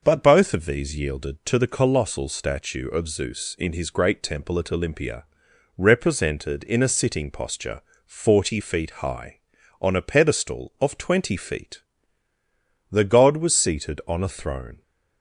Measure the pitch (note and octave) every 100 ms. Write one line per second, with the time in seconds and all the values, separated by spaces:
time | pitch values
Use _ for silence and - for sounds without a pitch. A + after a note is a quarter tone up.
0 | - D#3 C#3+ D#3+ G3+ F#2 E2 C#2+ C#2 D2+
1 | C#2 C2+ C#2 C#2+ - B2 A#2+ - C3 C3
2 | A2+ - C2+ - D2 C#2 - C2+ C2 D#2+
3 | E2 D#2 C2 - - - F2 E2 D#2+ -
4 | F2+ - - D2+ - F2 D#2+ E2+ E2+ D#2
5 | C2 A#1 - _ _ _ _ - F#2+ A#2+
6 | E3+ C#3+ D#2 D2+ - D2 - A#2 B2+ -
7 | B2+ - D2 - - - - G#1+ _ _
8 | _ - - G#2 - A2 - F2 D#2+ -
9 | C#2 A#1+ B1 _ _ _ _ _ F#2+ F#2
10 | - C#3+ D#3+ - - B1 B1+ _ C#3+ -
11 | - F#3 - F2+ - - - - _ _
12 | _ _ _ _ _ _ _ _ _ G2+
13 | G2 A#2 C3+ D3+ E3 - G2+ D2+ - D2+
14 | - E2+ F#2+ - D#2+ C2+ A#1+ B1 _ _
15 | _ _